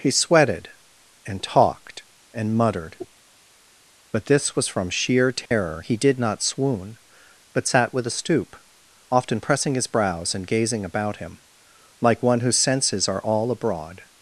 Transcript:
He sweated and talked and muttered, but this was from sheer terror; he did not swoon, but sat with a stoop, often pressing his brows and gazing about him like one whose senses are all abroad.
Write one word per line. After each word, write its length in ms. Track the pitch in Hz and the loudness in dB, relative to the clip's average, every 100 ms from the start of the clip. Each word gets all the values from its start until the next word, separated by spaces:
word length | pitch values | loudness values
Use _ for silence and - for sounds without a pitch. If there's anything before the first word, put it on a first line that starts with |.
He 80 | 143 | 2
sweated 600 | - - 165 127 85 - - _ _ _ _ - | 0 4 6 6 0 -8 -20 _ _ _ _ -10
and 160 | 95 | -10
talked 640 | - 139 101 - - - - _ _ | 2 4 4 2 -16 -20 -20 _ _
and 240 | 120 107 110 | -6 -2 2
muttered, 420 | 113 95 80 - - _ _ _ _ _ _ _ _ _ _ | 2 0 -10 -14 -18 _ _ _ _ _ _ _ _ _ _
but 140 | 110 - | -6 2
this 280 | 143 - | 2 2
was 140 | - - | -4 -4
from 220 | - 90 | -4 -4
sheer 420 | - - 127 127 | -4 0 2 2
terror; 500 | - - 113 87 80 | -2 -2 -2 0 -6
he 160 | - 110 | -6 2
did 240 | 139 131 | 2 2
not 220 | 117 98 | -2 -2
swoon, 560 | - - 139 110 95 113 _ - - _ _ | -6 -2 -2 -4 -8 -18 _ -20 -20 _ _
but 120 | 135 - | -4 2
sat 280 | 131 120 | 2 2
with 120 | 131 117 | -2 -4
a 120 | - | -6
stoop, 400 | - 156 87 - _ _ _ _ _ | 0 0 0 -14 _ _ _ _ _
often 280 | 127 - 110 | 0 0 -4
pressing 360 | - 143 156 | 0 0 0
his 100 | 127 | -2
brows 480 | - 117 98 85 90 | 0 0 0 -2 -6
and 140 | 101 90 | -6 -2
gazing 360 | 113 113 113 | -2 0 -2
about 340 | 95 107 104 101 | -4 -4 -4 -6
him 240 | 85 87 _ _ _ _ - _ | -12 -16 _ _ _ _ -20 _
like 220 | 120 110 | 2 4
one 160 | 123 120 | 2 2
whose 180 | 123 107 | 2 2
senses 500 | - 135 - 101 - | 2 0 -2 -2 -2
are 140 | 95 | -2
all 300 | 110 107 117 | 0 0 0
abroad. 520 | 120 117 85 78 92 - _ | -2 -2 -4 -8 -16 -20 _